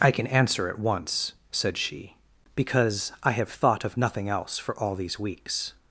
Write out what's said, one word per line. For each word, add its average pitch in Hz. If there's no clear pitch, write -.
"I 143
can 120
answer 127
at 90
once," 104
said -
she, -
"because 117
I 127
have 110
thought -
of -
nothing 113
else 95
for -
all 101
these 92
weeks. -